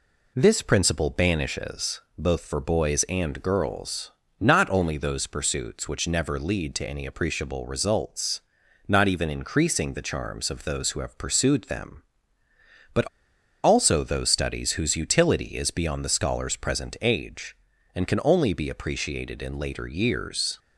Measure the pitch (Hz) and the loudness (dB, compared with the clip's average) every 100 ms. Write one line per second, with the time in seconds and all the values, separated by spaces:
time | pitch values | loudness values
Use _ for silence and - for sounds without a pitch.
0 | _ _ _ 127 185 220 - 107 87 - | _ _ _ 6 6 6 4 4 4 2
1 | 76 - 90 82 67 - - - - - | 0 4 4 4 0 -4 -8 -6 -6 -8
2 | _ - 82 85 - 73 69 82 78 73 | _ -2 2 2 0 -4 0 2 2 2
3 | - 92 80 65 92 98 69 50 - - | 0 0 -2 -2 -2 0 0 -4 -8 -8
4 | - _ _ _ 107 175 190 95 85 73 | -10 _ _ _ 4 4 4 2 2 0
5 | 71 69 - 76 - 73 57 - - 69 | -2 -2 -4 -4 -2 -2 -6 -10 -8 -4
6 | - 82 78 71 78 104 73 - 55 71 | 0 0 0 -4 -2 -2 -2 -6 -6 -6
7 | 65 - 85 - 69 67 62 65 98 107 | -8 -2 -2 -2 -6 -6 -6 -2 0 0
8 | - - - - _ _ _ _ - 98 | -2 -6 -6 -6 _ _ _ _ 2 4
9 | 101 87 82 69 67 143 165 - 73 65 | 4 2 0 -2 -2 0 2 0 -2 -4
10 | - 69 55 53 - 69 - 69 65 73 | -6 -6 -6 -6 -6 -4 -4 -4 -4 -4
11 | 64 _ 69 - 135 143 - - - - | -8 _ -2 2 4 2 0 -8 -8 -16
12 | _ _ _ _ _ _ _ - - - | _ _ _ _ _ _ _ -20 -2 -2
13 | - _ _ _ _ _ 160 233 - 78 | -2 _ _ _ _ _ 4 6 6 2
14 | 65 69 62 - 62 58 62 - 80 82 | 2 -2 2 0 0 -2 -4 -2 -2 -2
15 | 78 - 170 85 60 58 71 - 82 71 | 2 4 4 2 -2 -6 -4 -2 -2 -2
16 | 69 - 67 62 64 - - - 62 - | -2 0 0 -2 -4 -4 -4 -4 -6 -2
17 | 113 98 57 - - - _ _ _ - | 0 0 -4 -12 -16 -18 _ _ _ -4
18 | 90 104 131 185 127 76 71 - 78 69 | 0 2 4 4 2 0 -4 -4 -6 -4
19 | - 65 64 62 65 69 71 62 60 78 | -6 -6 -8 -8 -8 -6 -6 -6 -8 -2
20 | 117 69 50 - - - _ | 0 -2 -4 -4 -4 -6 _